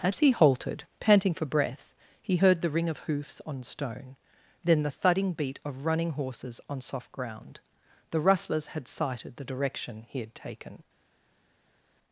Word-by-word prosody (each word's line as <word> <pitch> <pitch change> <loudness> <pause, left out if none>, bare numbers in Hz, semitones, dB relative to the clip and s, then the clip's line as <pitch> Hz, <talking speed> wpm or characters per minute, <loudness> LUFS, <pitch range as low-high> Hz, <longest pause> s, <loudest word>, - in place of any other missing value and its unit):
As 185 +2 +2
he 290 -3 +7
halted, 145 - +3
panting 195 -4 +6
for 160 - -3
breath, 145 -2 -1 0.3
he 190 -4 0
heard 185 -1 +6
the 170 - +1
ring 165 +2 0
of 160 - -3
hoofs 145 -1 -4
on 135 -5 -7
stone, 130 0 -6 0.5
then 165 -3 +5
the 145 -2 -3
thudding 185 +1 +3
beat 140 -4 -4
of 140 0 -7
running 165 +1 +1
horses 130 -4 -5
on 140 -2 -4
soft 130 0 -5
ground. 115 -4 -9 0.5
The 160 - +1
rustlers 155 -4 +3
had 155 -6 -8
sighted 130 -6 -4
the 140 - -10
direction 130 -4 -4
he 130 +2 -6
had 110 0 -11
taken. - - -11
150 Hz, 165 wpm, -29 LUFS, 130-165 Hz, 0.5 s, he